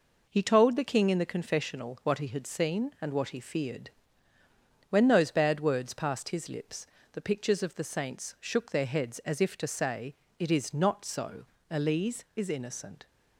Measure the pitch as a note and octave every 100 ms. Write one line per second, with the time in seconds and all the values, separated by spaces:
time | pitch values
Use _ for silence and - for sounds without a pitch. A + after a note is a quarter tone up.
0 | _ _ _ G3+ - A3 A#3+ A#3+ C4+ A#3
1 | G3 F#3 E3+ F3 E3 D#3 - C3+ A#2+ B2+
2 | D3+ C#3 C#3+ C#3 - - D#3+ F#3 C4+ _
3 | D3+ C#3 C3 B2+ - D#3+ C3+ A#2 B2+ _
4 | _ _ _ _ _ _ _ _ _ G3
5 | B3+ G#3+ D#3 - D3+ D3+ D3+ B2+ B2+ -
6 | D3+ B2+ - E3+ - B2+ - - - _
7 | _ - - G#3 - G3 F3 - D#3 -
8 | C3+ B2+ - - - A#3 - D3+ C3 D3+
9 | A#2+ - - D3 F#3+ - D#3 - C#3 A2+
10 | B2+ - _ _ E3 D#3+ A#2+ C#3+ F#3+ -
11 | - - A#2+ - - _ _ D#3 D3 D#3+
12 | G#3+ A#3+ - - F#3 C#3+ B2 - - -
13 | - _ _